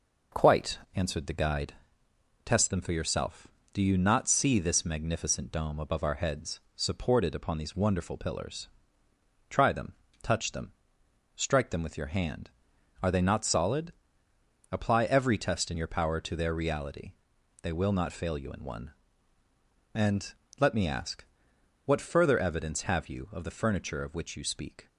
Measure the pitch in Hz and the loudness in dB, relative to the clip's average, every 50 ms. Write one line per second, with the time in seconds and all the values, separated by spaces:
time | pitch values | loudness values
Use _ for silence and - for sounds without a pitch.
0 | _ _ _ _ _ _ - - - 147 113 - - - - - - _ - 98 | _ _ _ _ _ _ 0 6 8 8 8 6 2 -4 -10 -10 -14 _ -2 -2
1 | 92 90 - 82 71 - 78 - 78 76 73 71 73 - - - _ _ _ _ | -2 0 -2 -4 -4 -4 -2 0 0 0 2 0 -4 -6 -10 -20 _ _ _ _
2 | _ _ _ _ _ _ _ _ _ - 120 107 - - 101 90 - - 87 80 | _ _ _ _ _ _ _ _ _ 2 2 2 4 2 0 -2 -2 -2 -2 -2
3 | 78 - - 80 65 - - - - - _ _ _ _ _ 101 98 95 95 92 | -2 0 0 0 -2 -2 -6 -12 -20 -20 _ _ _ _ _ 2 4 4 4 4
4 | 90 101 113 131 - - - - - 143 127 104 78 85 82 - - 85 78 78 | 6 4 4 4 2 0 0 2 2 4 2 4 2 2 0 0 0 0 -4 -2
5 | 76 82 82 - - 78 - - - - - 82 78 78 76 76 76 - 82 78 | -2 -4 -4 -2 -2 -2 -2 -4 -4 -6 -4 -4 -2 -2 -4 -6 -4 -2 -2 0
6 | - 76 73 69 90 80 71 76 78 - - - _ _ _ - - - 92 - | 0 -2 -2 0 -2 -4 -4 -4 -8 -12 -12 -12 _ _ _ -6 -4 -4 -4 -4
7 | - - 123 123 92 78 - 85 - - 82 78 76 - - 90 101 107 98 85 | 0 2 2 4 2 0 -2 -4 -6 -4 -4 -4 -4 -6 -2 0 2 2 2 0
8 | - - 69 - - 90 58 50 50 - - - - - _ _ _ _ _ _ | -2 -6 -10 -6 -6 -6 -6 -6 -8 -10 -12 -14 -14 -16 _ _ _ _ _ _
9 | _ _ _ _ _ _ _ _ _ _ - - 139 117 78 71 58 - - _ | _ _ _ _ _ _ _ _ _ _ 2 4 4 4 4 0 -8 -10 -14 _
10 | _ _ _ _ - - 117 - - - - 69 60 98 _ _ _ _ _ _ | _ _ _ _ 0 0 0 0 0 -6 -6 -6 -10 -10 _ _ _ _ _ _
11 | _ _ _ _ _ _ _ - - - 139 131 123 - - 85 82 78 - - | _ _ _ _ _ _ _ -8 -2 2 2 2 2 2 -4 -4 -4 -4 -4 -6
12 | 73 73 76 98 90 78 60 - - - _ _ _ _ _ _ _ _ _ - | -6 -2 -2 -2 -2 -2 -4 -8 -14 -18 _ _ _ _ _ _ _ _ _ -2
13 | - 92 90 92 90 95 104 110 - - - 87 85 98 123 151 165 170 - _ | 0 2 2 4 4 4 2 2 0 0 2 2 2 2 0 -2 -6 -8 -16 _
14 | _ _ _ _ _ _ _ _ _ _ _ _ _ _ 95 - - - 120 113 | _ _ _ _ _ _ _ _ _ _ _ _ _ _ -6 -4 0 2 4 4
15 | 117 - 135 139 127 131 107 92 - - 85 - - - 87 82 82 - - 87 | 4 4 4 4 6 4 2 2 2 -2 -2 -2 -2 -4 -2 -4 -4 -2 -2 -2
16 | 82 80 80 80 - - - 80 82 82 82 82 82 80 76 76 71 71 - - | 0 0 0 -2 -4 -4 -2 0 0 0 0 0 0 -2 -2 -2 -6 -8 -10 -12
17 | - 98 - _ _ _ _ _ _ _ _ - - 87 82 82 92 101 101 90 | -14 -14 -16 _ _ _ _ _ _ _ _ -8 -6 -4 -2 0 2 2 2 2
18 | 85 - - - 90 85 78 71 67 65 - - 69 67 57 55 64 76 - _ | 0 0 -2 -4 -4 -4 -4 -4 -6 -8 -12 -10 -10 -10 -8 -10 -10 -14 -16 _
19 | _ _ _ _ _ _ _ _ _ _ _ _ _ _ _ _ _ _ _ 113 | _ _ _ _ _ _ _ _ _ _ _ _ _ _ _ _ _ _ _ 2
20 | 107 104 101 101 - - - _ _ _ - - 135 - - 113 95 80 67 58 | 4 4 4 2 -2 -6 -16 _ _ _ 0 2 2 2 4 2 0 0 0 -4
21 | - - - - - _ _ _ _ _ _ _ _ _ _ _ _ - 143 127 | -6 -8 -12 -14 -16 _ _ _ _ _ _ _ _ _ _ _ _ 0 0 0
22 | - - - 170 175 147 123 - 90 90 78 82 - 78 78 - - - 95 82 | 0 0 2 4 4 6 4 4 2 0 0 -2 -4 -4 -6 -4 -2 0 0 -2
23 | - - 67 62 65 - - 85 85 95 - - - 113 101 85 - - - 71 | -2 -4 -10 -10 -10 -10 -10 -8 -8 -8 -6 -2 0 0 0 0 -4 -4 -6 -6
24 | 71 71 - 85 78 - - - 69 - - - 76 - _ - - _ _ | -6 -4 -6 -6 -8 -6 -10 -8 -8 -8 -6 -6 -10 -12 _ -18 -20 _ _